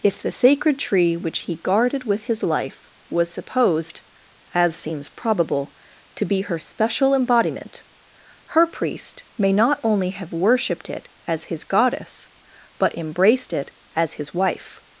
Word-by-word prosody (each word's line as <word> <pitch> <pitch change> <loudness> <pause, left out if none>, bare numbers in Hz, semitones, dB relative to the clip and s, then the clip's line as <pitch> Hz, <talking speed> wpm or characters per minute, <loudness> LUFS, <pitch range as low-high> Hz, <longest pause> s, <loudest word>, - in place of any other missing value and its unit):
If 205 - +1
the - - -2
sacred 280 +3 +4
tree 175 -8 +2
which 170 -1 -3
he 170 - -6
guarded 245 - 0
with 210 -1 -1
his 230 -1 0
life 150 -4 -3 0.2
was 170 0 0
supposed, 170 -7 0 0.5
as 175 -2 +2
seems 155 -3 +2
probable, 170 -10 -2 0.4
to - - -1
be 195 -2 0
her 190 -4 -4
special 230 - +2
embodiment, 245 -3 0 0.6
her 330 +1 +4
priest 335 - -1
may 195 -3 +2
not 235 +8 +3
only 205 -5 +1
have 185 -2 -9
worshipped 225 +10 +1
it - - -8 0.2
as - - 0
his - - -4
goddess - - 0 0.5
but - - +1
embraced 185 +10 +3
it 140 - -4 0.2
as 165 -1 +1
his 150 0 -5
wife. 190 +2 -3
195 Hz, 150 wpm, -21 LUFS, 170-240 Hz, 0.6 s, sacred